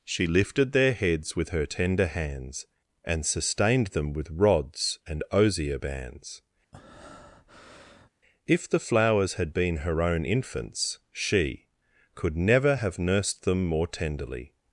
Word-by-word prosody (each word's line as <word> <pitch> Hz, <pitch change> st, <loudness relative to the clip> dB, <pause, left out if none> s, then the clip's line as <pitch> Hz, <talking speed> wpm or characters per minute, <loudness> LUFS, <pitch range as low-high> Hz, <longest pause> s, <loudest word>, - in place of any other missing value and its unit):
She 90 Hz, -, -1 dB
lifted 100 Hz, +10 st, +2 dB
their 130 Hz, 0 st, +5 dB
heads 85 Hz, -7 st, -1 dB
with 85 Hz, -1 st, -3 dB
her 80 Hz, -3 st, -1 dB
tender 90 Hz, +5 st, 0 dB
hands, 70 Hz, -6 st, -7 dB, 0.4 s
And 80 Hz, -2 st, -3 dB
sustained 120 Hz, +9 st, +2 dB
them 75 Hz, -6 st, -4 dB
with 75 Hz, -1 st, -7 dB
rods 80 Hz, -4 st, +2 dB
and 75 Hz, -1 st, -6 dB
osier 90 Hz, -8 st, +2 dB
bands; 65 Hz, -2 st, -9 dB, 2.1 s
If 170 Hz, +2 st, +2 dB
the 180 Hz, -, +2 dB
flowers 110 Hz, -, +3 dB
had 80 Hz, -4 st, -4 dB
been 90 Hz, -2 st, 0 dB
her 85 Hz, +1 st, -2 dB
own 85 Hz, -2 st, 0 dB
infants, 130 Hz, 0 st, -2 dB
she -, -, -1 dB, 0.5 s
Could 80 Hz, -2 st, -4 dB
never 130 Hz, +10 st, +5 dB
have 100 Hz, -9 st, -4 dB
nursed 95 Hz, +2 st, 0 dB
them 95 Hz, -1 st, +1 dB
more 80 Hz, +1 st, 0 dB
tenderly. 70 Hz, -7 st, -7 dB
85 Hz, 130 wpm, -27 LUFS, 75-100 Hz, 2.1 s, their